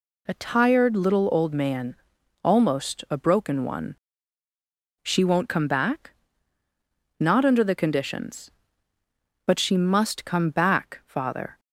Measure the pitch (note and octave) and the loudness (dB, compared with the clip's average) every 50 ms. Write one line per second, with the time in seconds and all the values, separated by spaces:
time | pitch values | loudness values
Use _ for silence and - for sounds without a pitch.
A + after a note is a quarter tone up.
0 | _ _ _ _ _ - F#3+ _ - - - A#3 A#3+ B3 B3+ B3+ B3 B3 A3 G3 | _ _ _ _ _ -10 -10 _ -10 -2 2 2 4 4 4 4 4 2 2 0
1 | F3 F#3+ G3+ G3 G3 G3 - D#3+ D#3+ D#3+ D3+ C#3+ C#3 C#3 C3+ B2+ B2 B2 - _ | 0 2 2 2 2 2 2 0 0 0 -2 -2 -2 -2 -2 -4 -6 -8 -10 _
2 | _ _ _ _ _ _ _ _ - D#3+ G3 A#3 A#3 E3+ C3 C#3 - - - - | _ _ _ _ _ _ _ _ 0 2 4 4 4 2 0 -2 -6 -8 -12 -12
3 | - _ D3+ C3+ - E3 F3+ G#3+ - - C#3+ C3+ B2+ - C#2+ D#2+ E2 - - _ | -8 _ -8 -2 2 2 2 2 0 -2 -4 -4 -4 -4 -6 -6 -8 -10 -12 _
4 | _ _ _ _ _ _ _ _ _ _ _ _ _ _ _ _ _ _ _ _ | _ _ _ _ _ _ _ _ _ _ _ _ _ _ _ _ _ _ _ _
5 | _ - - - F#3 F3+ F3+ F3+ - - - E3 D3+ C#3 C#3+ C3 C#3+ G#3 D4 - | _ -2 0 0 2 2 2 0 0 -2 -4 -2 -2 0 0 0 0 -2 -4 -6
6 | _ - _ _ _ _ _ _ _ _ _ _ _ _ _ _ _ _ _ _ | _ -20 _ _ _ _ _ _ _ _ _ _ _ _ _ _ _ _ _ _
7 | _ _ _ _ D#3 D#3+ F#3 A#3+ C4+ C#4 B3+ A#3 A3 G3 F3+ - F3 D#3 D3 C#3 | _ _ _ _ 0 2 2 4 4 4 2 2 2 0 0 0 -2 -2 -2 -2
8 | C#3 - - - - - - - - - _ _ _ _ _ _ _ _ _ _ | -4 -4 -10 -10 -10 -12 -14 -18 -20 -20 _ _ _ _ _ _ _ _ _ _
9 | _ _ _ _ _ _ _ _ _ - F#3 - - - G3 F#3 F3+ F#3 F#3+ G3+ | _ _ _ _ _ _ _ _ _ -2 0 0 0 0 0 2 2 2 2 2
10 | A3 - - - - - - F3 E3+ D#3+ C#3+ E3+ E3+ F#3+ F#3+ - - _ - - | 0 0 -4 -12 -8 -4 -2 0 0 0 0 2 2 2 2 0 -2 _ -20 -20
11 | _ _ - C#3+ C3 B2+ - - - - - _ _ _ | _ _ -6 -6 -4 -4 -6 -8 -10 -10 -14 _ _ _